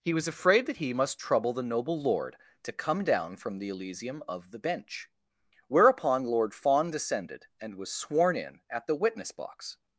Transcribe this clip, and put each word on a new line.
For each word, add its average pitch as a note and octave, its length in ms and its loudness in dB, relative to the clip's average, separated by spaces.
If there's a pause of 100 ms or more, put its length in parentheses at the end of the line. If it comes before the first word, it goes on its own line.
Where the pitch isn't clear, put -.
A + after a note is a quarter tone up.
He E3+ 120 -2
was D#3+ 140 0
afraid G3 380 4
that C#4 120 -6
he C3 160 -4
must C3 260 0
trouble A#2+ 340 2
the B2 100 -4
noble B2 380 -2
lord F2+ 380 0 (260)
to - 80 -6
come F3+ 320 -2
down F#2+ 320 0
from G2 220 -8
the G2+ 100 -6
Elysium G2 600 -8
of F2+ 240 -10
the A2+ 80 -14
bench. - 500 -6 (580)
Whereupon D3+ 560 6
Lord A#2 300 2
Fawn D3 360 2
descended, G#2 560 -6 (140)
and A2 160 -10
was F#2+ 160 -8
sworn E3+ 440 0
in C#2+ 340 -8
at A#2+ 180 -6
the D#3 80 0
witness A3 360 -2
box. - 460 -12 (200)